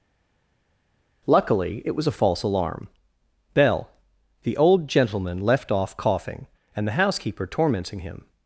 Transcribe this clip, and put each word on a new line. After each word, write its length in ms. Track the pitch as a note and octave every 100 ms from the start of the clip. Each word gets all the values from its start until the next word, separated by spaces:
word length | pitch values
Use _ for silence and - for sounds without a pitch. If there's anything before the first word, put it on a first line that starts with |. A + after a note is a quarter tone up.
| _ _ _ _ _ _ _ _ _ _ _ _ -
Luckily 560 | E3 - G#2 E2+ F2+ -
it 60 |
was 140 | - D#3
a 60 |
false 300 | - G#2 E2+
alarm; 460 | G#2+ G2 E2+ - - _ _ _ _ _ _
bell 360 | - C#3 F2 - _ _ _ _ _
the 140 | A#2+ -
old 300 | D#3+ F#3+ D3
gentleman 500 | D3 A#2+ G2+ F2+ F2+
left 340 | G2+ C3+ -
off 240 | G2 F#2+ -
coughing, 520 | A2+ F#2+ - - - _ _ -
and 120 | G#2
the 40 |
housekeeper 540 | B2 G3 F3+ A2+ - F#2+
tormenting 540 | - D#3+ G2+ F2+ G2
him. 260 | E2 - _ _